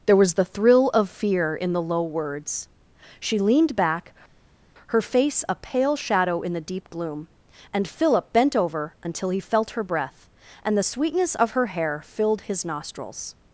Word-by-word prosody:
There 205 - +9
was 195 -3 +6
the 190 +2 +2
thrill 245 +8 +6
of 215 -5 +3
fear 180 -6 0
in 180 +1 -2
the 175 - 0
low 170 0 -1
words. 155 -3 -4 0.5
She 220 - -1
leaned 260 +9 +4
back, 170 -3 0 0.7
her 225 - +3
face 260 +6 +1
a 190 - -1
pale 270 +6 0
shadow 185 -11 +1
in 175 - -4
the 170 - -4
deep 185 +4 -9
gloom; 165 -2 -8 0.4
and 200 -1 0
Philip 320 -4 +1
bent 245 +3 +4
over 160 -5 -1
until 170 +2 -5
he 190 +1 -1
felt 220 +3 0
her 230 - -3
breath, 160 -7 -4 0.4
and 215 -1 +2
the 200 - +3
sweetness 325 - 0
of 230 -1 +2
her 250 -1 +1
hair 160 -5 -3
filled 215 -1 -1
his 190 -4 -4
nostrils. 150 -2 -8
190 Hz, 175 wpm, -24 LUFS, 170-230 Hz, 0.7 s, There